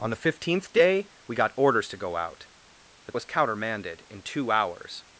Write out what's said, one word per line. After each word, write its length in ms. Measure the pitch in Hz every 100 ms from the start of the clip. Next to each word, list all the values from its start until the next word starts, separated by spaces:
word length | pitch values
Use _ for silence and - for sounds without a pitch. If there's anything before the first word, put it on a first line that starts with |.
On 80 | 107
the 60 |
fifteenth 580 | 113 165 - - 175 -
day 380 | 151 175 190 202 - -
we 80 | 117
got 160 | 113 -
orders 320 | 139 117 -
to 80 | 95
go 180 | 92 85
out, 320 | 82 - - - - - - -
but 120 | -
was 100 | 120
countermanded 840 | - 165 135 107 110 107 90 82 -
in 140 | 104
two 260 | - 151 120
hours. 560 | 110 98 87 - - -